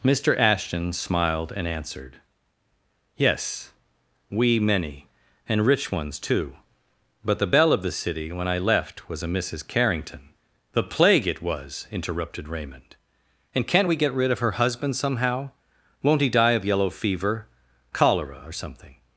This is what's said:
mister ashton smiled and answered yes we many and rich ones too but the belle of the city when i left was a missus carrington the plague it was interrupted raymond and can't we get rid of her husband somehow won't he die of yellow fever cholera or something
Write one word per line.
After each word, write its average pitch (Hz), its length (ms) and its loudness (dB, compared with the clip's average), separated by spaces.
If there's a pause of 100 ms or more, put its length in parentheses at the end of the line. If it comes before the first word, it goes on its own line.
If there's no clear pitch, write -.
mister 131 320 4
ashton 92 580 2
smiled 82 580 -2
and 90 160 -6
answered 76 540 -10 (920)
yes - 540 0 (600)
we 117 280 4
many 90 480 0 (400)
and 107 160 2
rich 135 280 2
ones 76 260 -4
too 82 400 -2 (680)
but 104 140 0
the 95 160 0
belle 156 220 6
of 98 80 0
the 90 100 -2
city 80 400 -6
when 90 160 -4
i 90 120 0
left 95 500 0
was 78 120 -6
a 85 60 -4
missus 85 340 -4
carrington 82 680 -2 (420)
the 113 120 0
plague 160 440 4
it 82 140 -4
was 73 500 -6
interrupted 85 560 -6
raymond 78 480 -10 (580)
and 127 140 0
can't 185 220 2
we 165 80 2
get 139 180 0
rid 131 160 2
of 123 80 2
her 113 140 0
husband 123 440 0
somehow 131 540 -2 (540)
won't 143 180 4
he 135 80 2
die 117 220 4
of 110 120 0
yellow 98 280 2
fever 101 560 -2 (440)
cholera 76 540 2
or 82 60 -12
something 76 460 -12 (200)